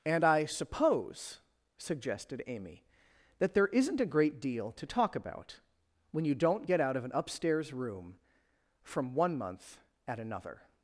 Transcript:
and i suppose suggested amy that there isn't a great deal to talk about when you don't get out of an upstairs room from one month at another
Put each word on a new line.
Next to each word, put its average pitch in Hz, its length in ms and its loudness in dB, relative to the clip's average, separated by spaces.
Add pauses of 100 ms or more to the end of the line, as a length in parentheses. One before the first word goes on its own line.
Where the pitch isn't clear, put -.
and 160 180 4
i 156 220 6
suppose - 960 0 (360)
suggested - 720 -6
amy 98 360 -10 (560)
that 185 140 2
there 202 140 6
isn't 269 340 2
a 240 40 4
great 151 340 4
deal 113 340 -2
to - 120 -10
talk 233 300 0
about - 440 -8 (520)
when 160 140 -2
you 147 100 4
don't 165 320 2
get 175 140 2
out 135 160 2
of 127 80 -2
an 127 100 -8
upstairs 156 600 -2
room 98 460 -8 (600)
from 127 320 -4
one 165 240 2
month 95 420 -8 (280)
at 117 120 -6
another 98 420 -10 (220)